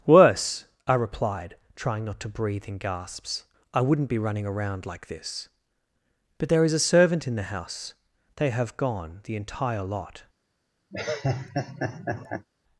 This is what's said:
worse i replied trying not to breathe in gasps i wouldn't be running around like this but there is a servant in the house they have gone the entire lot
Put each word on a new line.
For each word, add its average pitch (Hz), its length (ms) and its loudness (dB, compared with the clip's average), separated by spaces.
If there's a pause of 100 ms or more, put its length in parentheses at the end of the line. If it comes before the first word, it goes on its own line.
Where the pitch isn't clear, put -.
worse 147 580 8 (220)
i 131 80 6
replied 104 640 -4 (180)
trying 110 300 -4
not 101 160 -8
to 113 80 -8
breathe 104 360 -4
in 98 140 -10
gasps - 680 -8 (280)
i 123 80 2
wouldn't 143 280 2
be 120 80 0
running 104 280 -2
around 101 400 -4
like 87 220 -12
this - 400 -10 (960)
but 151 80 -2
there 160 140 6
is 156 100 4
a 160 60 2
servant 170 480 4
in 120 80 -2
the 104 80 -2
house 92 500 -8 (440)
they 147 120 0
have 120 260 -2
gone 95 500 -4
the 110 100 -6
entire 107 480 -4
lot 95 400 -6 (2500)